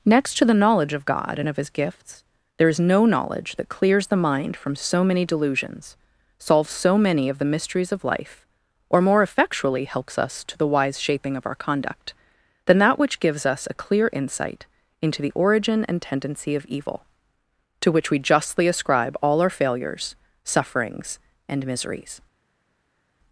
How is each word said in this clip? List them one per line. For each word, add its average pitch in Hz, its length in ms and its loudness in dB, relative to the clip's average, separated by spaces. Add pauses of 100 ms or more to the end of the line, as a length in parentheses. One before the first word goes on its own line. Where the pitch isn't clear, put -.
Next 233 360 4
to 269 60 6
the 226 100 4
knowledge 202 380 2
of 143 120 -8
God - 320 -4
and 147 100 -4
of 147 100 -4
His 143 120 -6
gifts, - 540 -8 (340)
there 165 120 6
is 156 100 0
no 185 260 4
knowledge - 520 -2
that - 120 -10
clears 196 380 0
the - 80 0
mind 160 420 0
from 143 180 -6
so 180 280 0
many 185 220 2
delusions, 151 720 -4 (440)
solves 151 320 2
so 185 260 2
many 170 320 2
of 139 80 -6
the 143 80 -2
mysteries 165 460 -4
of 196 120 -6
life, - 440 -6 (420)
or 180 100 6
more 196 220 4
effectually 139 640 0
helps - 320 -6
us - 280 -4
to - 120 -16
the 156 100 0
wise 139 320 0
shaping 139 380 -4
of 127 80 -12
our - 100 -6
conduct, - 600 -6 (500)
than 185 140 6
that 208 180 4
which - 220 -2
gives 151 260 -2
us 135 240 -2
a - 60 -8
clear 214 360 -2
insight - 540 -8 (380)
into 156 180 -2
the 143 140 2
origin 214 520 2
and 175 140 -2
tendency 143 540 -6
of 139 100 -6
evil, - 400 -8 (720)
to - 120 4
which 160 180 0
we 147 80 0
justly 156 500 2
ascribe 139 540 0
all 147 180 2
our 180 120 2
failures, 123 640 -4 (280)
sufferings, - 760 -4 (280)
and 135 200 -6
miseries. - 540 -10 (1120)